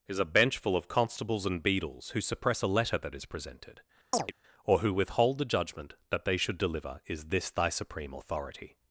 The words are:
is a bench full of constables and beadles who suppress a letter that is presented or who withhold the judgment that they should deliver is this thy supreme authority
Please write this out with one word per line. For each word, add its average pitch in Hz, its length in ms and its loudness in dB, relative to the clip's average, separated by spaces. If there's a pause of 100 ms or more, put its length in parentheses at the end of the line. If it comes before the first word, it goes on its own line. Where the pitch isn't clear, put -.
is 95 120 -2
a 98 60 4
bench 104 320 4
full 95 200 0
of 85 120 0
constables 113 580 0
and 90 160 0
beadles 82 480 -2
who 110 100 -2
suppress - 420 -2
a 113 40 0
letter 101 320 2
that 71 160 -6
is 69 120 -12
presented - 560 -14 (840)
or 95 160 6
who 104 120 2
withhold 117 460 2
the 147 60 0
judgment 85 500 -2 (160)
that 87 140 0
they 95 120 2
should 92 220 -2
deliver 78 480 -2
is 80 200 -6
this 87 240 0
thy 87 180 2
supreme 76 440 -6
authority - 640 -8 (160)